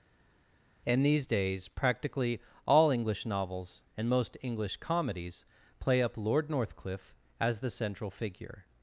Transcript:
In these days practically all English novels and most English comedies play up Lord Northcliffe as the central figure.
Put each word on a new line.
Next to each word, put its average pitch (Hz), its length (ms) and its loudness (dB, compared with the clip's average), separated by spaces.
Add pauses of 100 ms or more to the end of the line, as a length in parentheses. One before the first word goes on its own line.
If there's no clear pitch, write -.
(840)
In 123 160 2
these 147 240 4
days 95 420 0
practically 123 720 -2 (240)
all 151 240 6
English 113 340 0
novels 92 580 -4 (140)
and 113 120 -2
most 123 340 0
English 110 360 -4
comedies 98 680 -4 (360)
play 127 220 2
up 117 160 -2
Lord 127 320 0
Northcliffe 107 640 -4 (260)
as 113 200 0
the 123 100 -2
central 104 400 -4
figure. - 560 -10 (160)